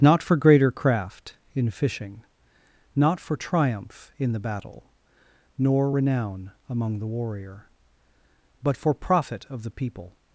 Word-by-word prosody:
Not 160 +3 +8
for 175 - +4
greater 145 -4 +8
craft 115 -8 -2 0.2
in 125 -3 0
fishing, 110 -4 -5 0.7
Not 155 +5 +4
for 155 - -4
triumph 130 - -2
in 130 -4 -1
the 110 - -4
battle. 105 -2 -8 0.7
Nor 135 +1 +3
renown 120 -9 -1 0.2
among 110 -3 -3
the 110 - -6
warrior. 105 -4 -7 1.0
But 140 -3 +1
for 150 +3 +1
profit 180 +1 -1
of 130 -5 -10
the 115 - -8
people. 110 -8 -9
125 Hz, 135 wpm, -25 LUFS, 110-140 Hz, 1.0 s, Not